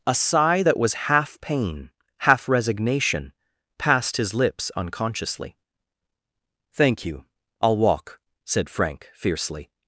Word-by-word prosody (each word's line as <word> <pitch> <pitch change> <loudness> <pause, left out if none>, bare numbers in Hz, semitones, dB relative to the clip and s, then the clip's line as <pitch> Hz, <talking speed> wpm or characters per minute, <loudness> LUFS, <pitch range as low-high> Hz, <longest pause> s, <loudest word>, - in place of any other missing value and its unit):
A 130 - +3
sigh 165 +6 +4
that 180 - +3
was 115 +2 -1
half 145 0 +2
pain, 95 - -5 0.3
half 135 -3 +5
resignation, 115 - 0 0.5
passed 130 -5 +2
his 110 -5 -2
lips 125 +3 -1
unconsciously. 100 +4 -5 1.2
"Thank 130 -9 +2
you, 75 -6 -9 0.4
I'll 110 -1 +3
walk," 110 0 0 0.2
said - - -1
Frank, - - -4
fiercely. - - -4
115 Hz, 115 wpm, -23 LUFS, 105-140 Hz, 1.2 s, half